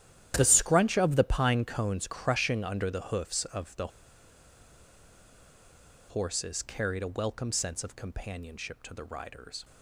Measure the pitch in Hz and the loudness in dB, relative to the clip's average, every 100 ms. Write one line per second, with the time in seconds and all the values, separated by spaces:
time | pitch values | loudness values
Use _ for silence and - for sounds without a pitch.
0 | - - - - 131 - - 165 220 - | -20 -20 -4 4 8 6 8 6 6 4
1 | 180 139 127 - 127 120 117 - 107 95 | 4 6 4 4 4 4 0 -2 -2 -2
2 | - - - 123 - 117 92 101 95 92 | -4 -4 0 0 0 0 -2 -2 -2 -2
3 | - 104 82 - - 104 90 - 90 - | -2 -4 -2 -4 -4 -6 -8 -8 -8 -8
4 | - - - - - - - - - - | -20 -20 -20 -20 -20 -20 -20 -20 -20 -20
5 | - - - - - - - - - - | -20 -20 -20 -20 -20 -20 -20 -20 -20 -20
6 | - 107 87 - 92 87 - - 101 95 | -8 -4 -2 -4 -6 -8 -8 -4 -2 -2
7 | 92 95 107 - 120 - 92 85 - - | -4 -2 -4 -4 -4 -2 -4 -6 -10 -10
8 | 92 - - 90 82 80 - - - 85 | -8 -8 -8 -10 -10 -12 -12 -12 -14 -12
9 | 73 78 - - - - - - | -10 -10 -10 -14 -14 -14 -14 -20